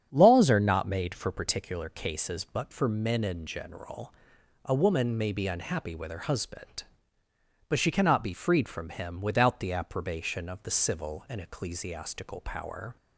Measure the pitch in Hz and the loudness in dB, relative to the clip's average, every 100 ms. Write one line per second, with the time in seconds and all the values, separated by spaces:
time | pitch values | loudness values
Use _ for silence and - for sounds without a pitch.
0 | _ 139 202 254 160 104 104 95 95 95 | _ 8 10 10 8 6 6 2 2 -2
1 | 87 - - - 90 - - 87 80 - | -2 -4 -6 -4 -4 -6 -6 -8 -8 -6
2 | 92 78 - 85 - 107 - - 131 107 | -6 -6 -6 -8 -6 -6 -6 -2 0 0
3 | 110 117 104 85 80 78 78 - - - | 0 0 -2 -4 -8 -10 -10 -14 -12 -12
4 | - _ _ _ _ _ - 135 196 165 | -12 _ _ _ _ _ -2 2 4 4
5 | 120 113 107 98 95 90 - 175 - 80 | 2 0 0 0 -2 -4 -4 -6 -6 -8
6 | 80 82 - 131 - - - - - _ | -8 -8 -2 -2 -4 -12 -14 -16 -18 _
7 | _ _ _ _ _ _ _ 151 175 196 | _ _ _ _ _ _ _ 0 0 2
8 | 190 123 107 87 - 175 117 - 82 - | 4 4 0 -4 2 2 2 -6 -10 -10
9 | 87 87 104 113 123 - 95 87 85 95 | -8 -4 -2 4 2 2 -4 -4 -4 -6
10 | 92 82 - - 85 92 - - - 85 | -6 -6 -6 -8 -8 -10 -6 -2 -2 -2
11 | 76 78 - 107 85 - 92 85 90 82 | -6 -10 -10 -12 -10 -10 -8 -8 -8 -10
12 | 80 - - 85 - 80 80 82 104 - | -10 -12 -12 -10 -8 -8 -10 -10 -12 -14
13 | _ | _